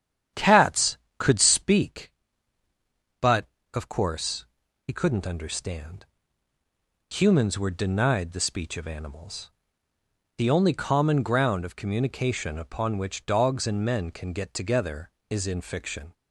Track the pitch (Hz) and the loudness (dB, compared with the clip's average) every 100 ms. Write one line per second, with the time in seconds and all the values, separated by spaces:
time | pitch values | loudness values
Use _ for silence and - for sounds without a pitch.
0 | _ _ _ - - 208 - - - - | _ _ _ 0 8 8 8 2 -2 -4
1 | _ _ - 113 - - - 202 - - | _ _ 2 4 4 2 4 2 2 -8
2 | - _ _ _ _ _ _ _ _ _ | -20 _ _ _ _ _ _ _ _ _
3 | _ _ 123 113 - _ _ 123 - - | _ _ 2 2 0 _ _ -8 -6 -2
4 | 92 80 - - - _ _ _ - - | -2 -2 -6 -8 -14 _ _ _ -12 -2
5 | 175 110 90 85 78 - 98 85 76 95 | 0 0 -4 -8 -8 -8 -8 -10 -12 -16
6 | - _ _ _ _ _ _ _ _ _ | -20 _ _ _ _ _ _ _ _ _
7 | _ - 202 175 107 95 98 87 95 95 | _ 2 6 6 4 0 -4 -2 0 2
8 | 127 117 87 85 - 101 113 87 82 80 | 2 0 -4 -4 -4 -4 -8 -8 -8 -10
9 | 78 73 90 - - _ _ _ _ _ | -10 -14 -14 -16 -16 _ _ _ _ _
10 | _ _ _ - 117 156 190 135 - 139 | _ _ _ -4 2 4 2 0 0 2
11 | 151 147 107 120 135 95 87 - 101 107 | 2 2 2 2 2 0 -4 -6 -4 -2
12 | 131 - 127 - - 78 80 - 113 104 | -2 -2 -4 -2 -6 -8 -10 -4 -4 -2
13 | 95 - - 104 127 131 113 104 110 123 | -4 -6 0 2 2 0 -2 -2 0 -2
14 | 85 - 90 87 - - 95 123 87 76 | -4 -8 -8 -6 -8 -8 -2 -2 -2 -10
15 | 82 _ _ 107 95 90 - 90 - - | -14 _ _ -4 -4 -6 -6 -10 -8 -12
16 | 78 _ _ | -14 _ _